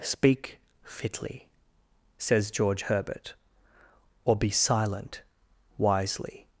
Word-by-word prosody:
Speak 135 -1 +2 0.2
fitly," - - -8 0.7
says 105 -1 +2
George 100 -2 0
Herbert, 100 -2 -3 0.9
"or 115 - +5
be 105 +1 0
silent 100 0 +1 0.6
wisely." 95 -2 -1
105 Hz, 80 wpm, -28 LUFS, 100-110 Hz, 0.9 s, or